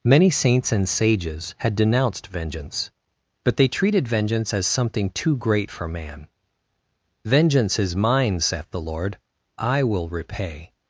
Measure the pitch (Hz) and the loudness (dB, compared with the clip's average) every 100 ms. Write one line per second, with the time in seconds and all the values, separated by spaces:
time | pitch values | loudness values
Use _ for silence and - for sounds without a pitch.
0 | 117 143 185 147 123 123 - 104 95 - | 6 6 6 4 2 2 2 0 0 0
1 | 113 110 85 80 - - 113 104 110 123 | 2 2 -2 -8 -12 -4 -4 2 2 2
2 | 127 - - 90 82 71 71 - - _ | 0 -4 -10 -6 -6 -8 -10 -10 -10 _
3 | _ _ _ _ 123 - 135 - 202 208 | _ _ _ _ -2 2 0 2 0 0
4 | 120 110 107 113 110 101 - - 117 110 | 0 0 0 -2 -2 -2 -2 -2 -2 -2
5 | 98 - 160 135 113 104 98 - 82 85 | -4 -2 -2 0 2 0 -2 -8 -8 -6
6 | 78 73 76 _ _ _ _ _ _ _ | -10 -14 -18 _ _ _ _ _ _ _
7 | _ _ 107 135 165 139 104 - 95 87 | _ _ 0 4 4 4 2 0 0 0
8 | 110 131 123 90 - 85 - 90 80 80 | 2 2 2 0 -2 -4 -6 -8 -6 -4
9 | 95 101 _ _ _ - 117 143 131 98 | -6 -8 _ _ _ -6 -2 0 0 0
10 | 85 85 80 - 92 78 82 _ | -2 -6 -8 -8 -8 -8 -16 _